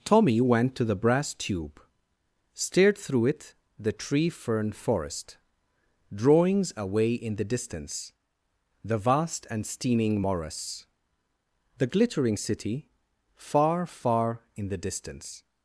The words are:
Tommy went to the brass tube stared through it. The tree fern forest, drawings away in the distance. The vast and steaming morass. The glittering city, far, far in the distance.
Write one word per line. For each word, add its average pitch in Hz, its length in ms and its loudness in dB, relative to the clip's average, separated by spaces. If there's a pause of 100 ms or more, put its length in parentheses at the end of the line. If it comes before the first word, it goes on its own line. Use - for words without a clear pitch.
Tommy 170 380 6
went 123 340 4
to 123 100 0
the 110 100 2
brass 120 380 0
tube 82 480 -6 (720)
stared 196 440 2
through 123 280 0
it. - 300 -4 (240)
The 107 120 0
tree 151 380 0
fern 110 440 -2
forest, - 640 -4 (760)
drawings 170 640 4
away 107 360 0
in 113 240 -6
the 104 60 -2
distance. 98 720 -8 (720)
The 107 140 -2
vast 139 500 0
and 107 160 -4
steaming 113 560 0
morass. 90 680 -6 (920)
The 131 100 0
glittering 151 500 0
city, 107 540 -6 (460)
far, 160 500 0
far 117 580 -2 (120)
in 101 140 -8
the 98 80 -4
distance. - 640 -10 (220)